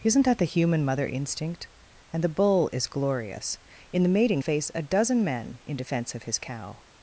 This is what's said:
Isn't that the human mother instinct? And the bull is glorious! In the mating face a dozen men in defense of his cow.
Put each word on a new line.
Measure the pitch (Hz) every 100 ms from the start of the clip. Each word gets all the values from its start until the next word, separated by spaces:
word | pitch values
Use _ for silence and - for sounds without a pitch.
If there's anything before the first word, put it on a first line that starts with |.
Isn't | 220 254
that | 262 240
the |
human | 170 175 170 160
mother | 139 135 139
instinct? | 131 139 - 160 170 - - - - -
And | 165
the | 165
bull | 156 202 190 143
is | 127 -
glorious! | 139 139 131 107 - - - - - -
In | 180
the | 180
mating | 190 240 156
face | 147 151 -
a | -
dozen | 147 190 233 247
men | 190 123 110 120 -
in | 139
defense | 131 127 120
of | 120
his | - -
cow. | - 117 98 - - -